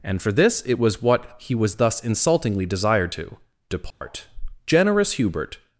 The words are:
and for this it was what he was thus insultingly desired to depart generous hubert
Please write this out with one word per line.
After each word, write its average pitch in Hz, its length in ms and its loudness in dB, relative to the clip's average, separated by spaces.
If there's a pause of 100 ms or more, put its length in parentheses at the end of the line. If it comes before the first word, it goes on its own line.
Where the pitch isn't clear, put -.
and 95 180 -2
for 107 120 -2
this 170 300 2
it 123 160 0
was 110 240 0
what 120 380 0
he - 140 -6
was 107 220 0
thus 113 280 0
insultingly 110 600 0
desired 95 480 0
to - 260 -12 (320)
depart - 560 -10 (400)
generous 202 480 2
hubert 82 460 -4 (220)